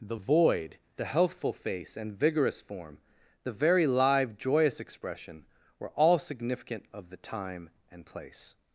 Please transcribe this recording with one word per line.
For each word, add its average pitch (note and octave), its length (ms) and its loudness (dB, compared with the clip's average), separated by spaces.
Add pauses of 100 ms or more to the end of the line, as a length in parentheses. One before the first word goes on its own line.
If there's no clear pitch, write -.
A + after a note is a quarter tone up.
The A2 120 -6
void, A2 640 2 (180)
the - 120 -6
healthful D#3 460 0
face F#2 440 -6
and A2 160 -8
vigorous C#3 480 2
form, E2 380 -12 (440)
the B2+ 80 -4
very D#3+ 340 2
live C3 520 2
joyous D3 420 2
expression - 640 -10 (360)
were - 100 -8
all E3 280 4
significant A#2+ 760 -6
of F#2 160 -12
the F2+ 80 -14
time F#2 540 -8 (200)
and E2+ 160 -16
place. - 520 -14 (180)